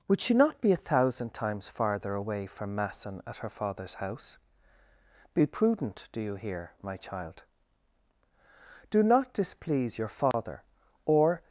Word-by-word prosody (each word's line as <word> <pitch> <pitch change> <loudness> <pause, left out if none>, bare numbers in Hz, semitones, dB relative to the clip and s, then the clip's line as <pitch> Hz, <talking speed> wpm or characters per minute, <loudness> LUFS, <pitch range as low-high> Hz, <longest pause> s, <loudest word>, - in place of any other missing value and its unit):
Would 195 0 +4
she 245 - +7
not 280 +5 +5
be 215 -5 +6
a 180 - +1
thousand 125 -5 +2
times 105 -2 -3
farther 105 -3 -2
away 100 0 -4
from 100 +1 -8
Masson 100 -2 -2
at - - -9
her - - -7
father's - - -5
house? - - -5 1.0
Be 150 - +5
prudent, 215 - 0
do 115 - -6
you 105 -2 -5
hear, 95 -4 -8
my 95 -1 -7
child 90 -3 -9 1.5
Do 215 0 +5
not 250 +3 +5
displease 145 - 0
your 110 -1 -3
father 120 -1 -1 0.4
or 155 +2 +5
115 Hz, 145 wpm, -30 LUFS, -, 1.5 s, she